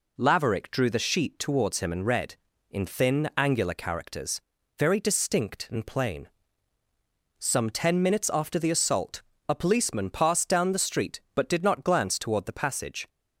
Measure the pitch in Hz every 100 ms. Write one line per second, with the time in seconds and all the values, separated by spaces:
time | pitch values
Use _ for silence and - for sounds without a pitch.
0 | _ - 123 170 143 92 - - 127 107
1 | - 190 135 _ - 139 101 - 90 87
2 | 98 120 80 - _ _ _ 98 92 -
3 | 127 143 151 - 139 123 90 85 - 85
4 | - 78 67 - _ _ _ - 147 196
5 | 214 - - 185 104 - - 113 - 135
6 | 123 76 67 _ _ _ _ _ _ _
7 | _ _ _ _ - 135 113 - 170 180
8 | 185 214 - 151 151 170 160 165 - 107
9 | 87 - _ _ - 147 170 233 - 110
10 | 95 - 160 175 - 180 185 190 - -
11 | 101 - _ - - 170 196 147 175 175
12 | 95 - - 107 - - 143 - 71 -
13 | - _ _ _